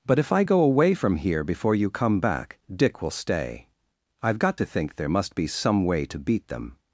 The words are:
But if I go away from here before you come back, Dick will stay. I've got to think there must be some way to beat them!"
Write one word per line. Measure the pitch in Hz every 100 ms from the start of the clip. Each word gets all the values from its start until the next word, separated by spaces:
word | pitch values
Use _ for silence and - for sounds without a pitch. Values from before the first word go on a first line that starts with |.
But | - 135
if | 151
I | 190
go | 196 185
away | 151 135 175
from | 185 107 82
here | 87 78
before | 76 85 110
you | 107 101
come | - 120 104
back, | 107 69 - - -
Dick | 92 131 -
will | 78
stay. | - - 85 62 58 _ _ _ _ _ _
I've | 113 110
got | 185 -
to |
think | - - 76 -
there | 73
must | 92 95
be | - 78
some | - - 104
way | 90 85 69
to | 78
beat | 71 110 _
them!" | 60 58 - _